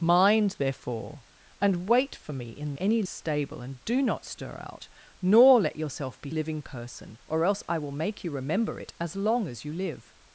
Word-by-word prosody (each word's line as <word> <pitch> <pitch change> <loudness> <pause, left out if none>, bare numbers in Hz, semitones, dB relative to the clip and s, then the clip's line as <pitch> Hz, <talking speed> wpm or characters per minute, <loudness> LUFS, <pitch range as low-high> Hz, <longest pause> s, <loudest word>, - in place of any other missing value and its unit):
Mind, 195 +4 +5
therefore, 135 0 -4 0.4
and 190 -3 +2
wait 250 +4 +3
for 150 - -10
me 125 -3 -7
in 145 +4 -6
any 210 +8 +2
stable 150 -5 -3
and 125 0 -10
do 255 +4 +2
not - - 0
stir - - -9
out, - - -12 0.3
nor 235 +7 +9
let - - 0
yourself 145 -4 -6
be 140 - -8
living 155 0 -3
person, 120 -5 -11
or 160 +1 0
else 200 +3 +2
I 170 -1 0
will 145 -2 -5
make 160 +9 -4
you 175 - -4
remember 155 - -1
it - - -11
as 170 +2 -4
long 215 0 +1
as 120 -2 -9
you 150 - -6
live." 185 +4 -6
160 Hz, 190 wpm, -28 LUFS, 140-205 Hz, 0.4 s, nor